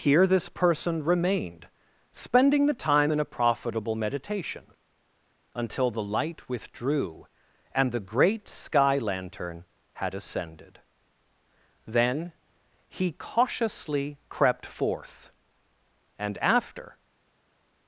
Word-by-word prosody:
Here 150 +5 +6
this 190 -2 +2
person 170 -2 +1
remained, 170 - 0 0.4
spending 280 +4 +4
the 295 -5 0
time 145 0 +4
in 150 - +1
a 150 - +2
profitable 115 -3 -1
meditation, 140 - -4 0.9
until 120 +2 0
the 110 -2 -4
light 155 +11 -3
withdrew 125 - -3 0.5
and 135 -1 +2
the 120 -5 -4
great 185 - +3
sky 140 -1 +2
lantern 95 -6 -5 0.3
had - - -4
ascended. 80 -1 -7 1.0
Then 125 +9 +1 0.6
he 185 -1 -2
cautiously 160 - -1
crept - - +2
forth, - - -5 0.8
and 105 0 -4
after 245 - 0
140 Hz, 95 wpm, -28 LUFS, 115-180 Hz, 1.0 s, Here